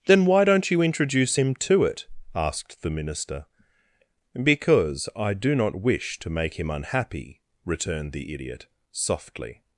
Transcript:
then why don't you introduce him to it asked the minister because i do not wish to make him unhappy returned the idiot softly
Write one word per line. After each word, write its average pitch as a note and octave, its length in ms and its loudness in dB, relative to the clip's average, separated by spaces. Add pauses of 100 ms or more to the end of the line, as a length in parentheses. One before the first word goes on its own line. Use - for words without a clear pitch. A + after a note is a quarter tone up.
then F#3+ 200 6
why F#3+ 180 6
don't G3 280 4
you E3+ 100 4
introduce C#3 560 2
him C3+ 200 2
to F#3 300 2
it - 220 -2 (280)
asked - 460 -4
the E2 100 -4
minister D2+ 560 -6 (960)
because C3 720 2
i G#2 180 -2
do A#2+ 220 0
not A2 200 0
wish G#2 460 -2
to - 80 -10
make E2 300 -4
him D#2 120 -4
unhappy D2 680 -8 (240)
returned D#2+ 480 -6
the C#2+ 200 -8
idiot B1+ 340 -12 (240)
softly - 720 -8 (160)